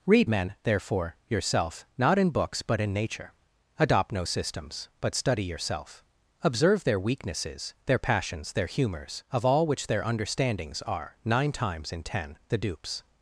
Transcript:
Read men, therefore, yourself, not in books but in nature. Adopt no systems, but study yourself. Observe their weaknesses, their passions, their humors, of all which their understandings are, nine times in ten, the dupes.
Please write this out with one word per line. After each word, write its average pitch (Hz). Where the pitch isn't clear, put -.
Read 220
men, 98
therefore, 95
yourself, 95
not 147
in 190
books 95
but 113
in 104
nature. 104
Adopt 120
no 92
systems, -
but -
study 110
yourself. 80
Observe 170
their 104
weaknesses, 92
their 127
passions, 90
their 90
humors, 90
of 117
all 143
which 143
their 107
understandings 107
are, 82
nine 131
times 82
in 80
ten, 76
the 117
dupes. -